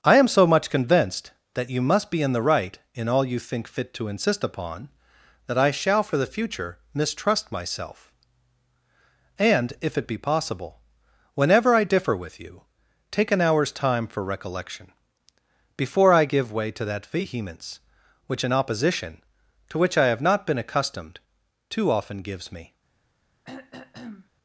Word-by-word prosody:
I - - +9
am 275 -2 +8
so 195 -5 +6
much 160 -1 +4
convinced 135 - +2 0.2
that 125 0 -4
you 125 -1 -3
must 195 +8 +2
be 165 -3 0
in 135 -2 +1
the 120 -2 0
right 130 -11 +2 0.2
in 115 -3 -6
all 135 +3 +3
you 125 -2 -4
think 115 -3 -7
fit 130 - -7
to 115 - -6
insist 200 - -2
upon, 85 -1 -8 0.6
that 120 - -2
I 140 +2 +5
shall 195 +9 +2
for 155 - -3
the 135 -3 -2
future 90 - -6 0.2
mistrust 205 +9 0
myself; 85 0 -8 1.3
and, 200 - +3
if 155 -2 -3
it - - -3
be 115 -3 -5
possible, 155 - -4 0.5
whenever 215 - +6
I 225 - +6
differ 190 - +1
with 90 -3 -12
you, - - -18 0.5
take 210 +1 0
an 200 - +4
hour's 155 -4 +3
time 125 -4 -1
for 105 -1 -7
recollection, 95 -2 -8 0.8
before 185 +8 +5
I 160 -3 +7
give 135 -5 -1
way 110 0 -3
to 115 - -7
that 105 -1 -6
vehemence, 120 - -7 0.5
which - - -4
an 125 - -1
opposition, 130 - -1 0.5
to - - -6
which 180 +2 +2
I 130 - +6
have 115 0 +1
not 195 +6 +2
been 155 -5 0
accustomed, 115 - -4 0.5
too - - 0
often 100 - -2
gives 95 -2 -10
me. 85 -1 -17
135 Hz, 160 wpm, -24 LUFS, 110-175 Hz, 1.3 s, I